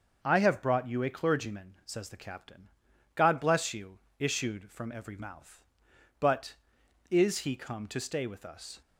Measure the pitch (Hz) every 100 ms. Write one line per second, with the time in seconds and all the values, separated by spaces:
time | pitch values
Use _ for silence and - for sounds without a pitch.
0 | _ _ 139 175 202 135 131 127 123 120
1 | 127 123 165 151 110 101 92 101 - 113
2 | 98 107 - 92 - 85 101 _ _ _
3 | _ - 160 147 147 165 - 110 95 92
4 | _ _ 139 - 123 104 98 - 117 117
5 | 110 101 107 85 - - _ _ _ _
6 | _ _ 143 131 - - _ _ _ _
7 | _ 175 202 180 139 123 - 113 104 131
8 | - 156 123 98 90 80 - - _